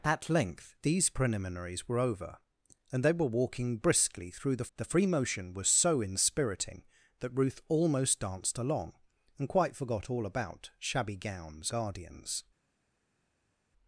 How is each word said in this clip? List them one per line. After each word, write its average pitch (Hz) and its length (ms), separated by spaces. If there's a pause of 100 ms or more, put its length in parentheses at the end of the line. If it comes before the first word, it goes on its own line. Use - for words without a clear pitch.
At 156 280
length 147 520
these 165 260
preliminaries 90 800
were 120 100
over, 107 400 (540)
and 127 100
they 147 80
were 170 160
walking 120 520
briskly 92 520
through 135 240
the; 113 220
the - 140
free 180 140
motion 123 480
was 95 160
so 160 320
inspiriting 98 880 (320)
that 123 180
Ruth 135 320
almost 156 520
danced 95 360
along, 120 360 (440)
and 135 100
quite 170 300
forgot 117 320
all 120 160
about 95 540
shabby 107 380
gowns 82 540
guardians. 92 800 (1400)